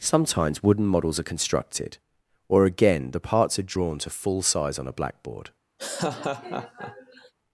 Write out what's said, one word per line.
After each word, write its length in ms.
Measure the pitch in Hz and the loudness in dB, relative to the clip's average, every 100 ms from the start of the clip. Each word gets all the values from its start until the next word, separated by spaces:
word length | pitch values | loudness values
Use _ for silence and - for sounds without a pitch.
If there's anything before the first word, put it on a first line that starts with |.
Sometimes 600 | - 156 156 - 78 76 | 4 2 2 0 0 2
wooden 240 | 101 104 104 | 4 4 4
models 320 | 87 80 78 | 2 2 -2
are 100 | - | -6
constructed 680 | 85 - 69 - - - - _ _ _ _ _ | -6 -2 -2 -4 -8 -8 -12 _ _ _ _ _
or 180 | 95 | 4
again 460 | 95 90 107 80 65 | 4 6 4 4 -2
the 80 | 80 | -8
parts 400 | - 110 90 - | 0 2 2 0
are 140 | 95 | -4
drawn 280 | 92 87 73 | -2 -2 -4
to 100 | - | -8
full 340 | - 101 92 | -6 -4 0
size 360 | 90 85 73 69 | 0 0 -2 -4
on 80 | 65 | -8
a 60 | |
blackboard. 580 | - 69 - 64 50 50 _ _ _ - - 160 - 147 - - - - - - - - - - _ _ | -6 -6 -6 -14 -12 -16 _ _ _ -10 -6 -6 -4 -6 -6 -8 -10 -10 -14 -14 -14 -20 -20 -20 _ _